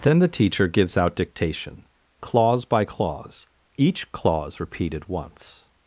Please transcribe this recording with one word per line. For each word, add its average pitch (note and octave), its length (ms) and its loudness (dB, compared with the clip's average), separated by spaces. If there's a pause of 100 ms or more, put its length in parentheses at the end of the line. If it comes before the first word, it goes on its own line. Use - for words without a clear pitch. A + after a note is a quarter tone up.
Then D3 140 4
the F3+ 100 6
teacher G2+ 400 2
gives F2+ 300 2
out F2 180 2
dictation, - 720 -6 (360)
clause A#2+ 440 2
by G#2+ 200 2
clause, - 640 -6 (320)
each E3 340 0
clause D#2 480 -2
repeated D#2+ 480 -6
once. - 600 -12 (180)